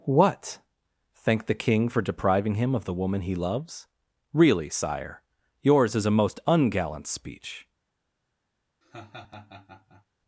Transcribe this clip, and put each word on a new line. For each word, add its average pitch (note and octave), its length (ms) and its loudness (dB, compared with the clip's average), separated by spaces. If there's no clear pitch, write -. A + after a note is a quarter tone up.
"What! D#3 520 2
thank A2 320 -2
the A2 80 -2
king A2 340 0
for A#2 140 0
depriving G2+ 540 0
him B2 180 0
of A2 120 -4
the F#2 80 -4
woman F#2+ 280 -2
he F#2 140 -4
loves! G2 500 -6
Really, B2 340 4
sire, C#2+ 540 -6
yours C3 320 4
is G#2+ 140 0
a G#2 40 4
most G#2+ 360 2
ungallant F#2+ 580 0
speech." - 640 -14